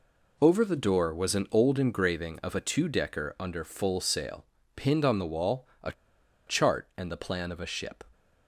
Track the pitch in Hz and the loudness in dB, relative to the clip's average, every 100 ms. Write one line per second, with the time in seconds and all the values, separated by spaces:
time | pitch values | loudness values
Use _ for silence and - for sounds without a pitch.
0 | _ _ _ _ 156 190 220 156 104 92 | _ _ _ _ 6 6 0 0 2 2
1 | 82 80 92 98 98 110 131 135 131 101 | 2 0 0 0 2 4 4 4 0 2
2 | 90 82 82 80 92 95 - - 170 110 | 0 0 -6 -6 -4 -4 -2 -2 0 0
3 | 73 - 76 - 92 85 78 - 98 92 | -2 -4 -8 -6 -6 -6 -8 -2 0 0
4 | - - 64 50 _ _ _ - 131 156 | 0 -2 -4 -10 _ _ _ -4 2 2
5 | 143 104 85 80 90 127 - _ - - | 2 2 -2 -2 0 -2 -8 _ -10 -10
6 | _ _ _ _ - - 143 69 - - | _ _ _ _ -6 2 2 2 -6 -10
7 | 90 82 - 92 87 85 87 - - - | -8 -8 -6 -4 -4 -6 -8 -8 -10 -14
8 | - _ _ _ | -20 _ _ _